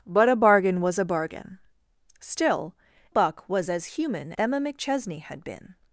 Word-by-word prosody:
But 210 +6 +5
a 255 - +5
bargain 200 -5 +5
was 180 +1 -1
a 195 - +1
bargain. 180 +3 -6 0.6
Still, 320 -3 -2 0.3
Buck - - 0
was 185 -1 -2
as 175 -1 -5
human 250 - -5
Emma 240 +7 0
McChesney 275 - -5
had 140 +1 -15
been. 205 -2 -15
200 Hz, 150 wpm, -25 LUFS, 180-255 Hz, 0.6 s, But